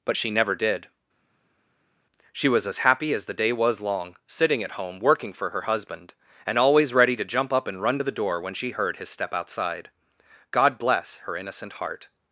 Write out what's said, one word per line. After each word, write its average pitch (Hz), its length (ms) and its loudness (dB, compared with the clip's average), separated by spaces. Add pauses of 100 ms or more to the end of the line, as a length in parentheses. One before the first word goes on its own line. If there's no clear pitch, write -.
But 120 120 0
she 113 160 -4
never 104 240 2
did; 98 320 -2 (1400)
she - 160 -2
was 113 180 4
as 98 120 -6
happy 143 340 2
as 107 140 -2
the 101 80 -8
day 110 180 2
was 113 300 0
long, 92 340 -4 (100)
sitting 151 380 0
at - 160 -10
home, 92 180 -8
working 120 360 2
for 92 160 -6
her 92 120 -6
husband, 95 520 -4 (320)
and 110 120 0
always 139 360 6
ready 123 240 4
to 104 80 -4
jump 131 260 -2
up 127 160 0
and 95 140 -6
run 127 180 0
to 127 60 -4
the 131 80 -2
door 101 280 -2
when 92 140 -6
she 123 160 -8
heard 98 280 -4
his 90 120 -12
step - 240 -8
outside 87 560 -6 (640)
God 127 260 4
bless 117 480 0
her 90 100 -6
innocent 98 380 -10
heart!" 85 360 -10 (240)